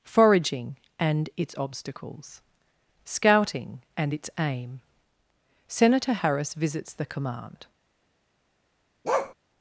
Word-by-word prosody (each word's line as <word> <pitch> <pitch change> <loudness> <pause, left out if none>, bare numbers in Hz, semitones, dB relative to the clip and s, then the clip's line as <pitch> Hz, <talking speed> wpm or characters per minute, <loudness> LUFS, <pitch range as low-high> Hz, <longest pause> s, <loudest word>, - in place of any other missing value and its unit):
Foraging 160 - +4 0.2
and 155 -1 0
its 175 -3 -5
Obstacles. 135 -2 -10 0.6
Scouting 210 - +3
and 150 -3 -1
its 150 - -6
Aim. 130 -4 -4 0.9
Senator 255 +3 +4
Harris 150 -8 -1
visits 160 -1 -4
the 155 - -6
Command. 130 -5 -8
155 Hz, 80 wpm, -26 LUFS, 135-180 Hz, 0.9 s, Foraging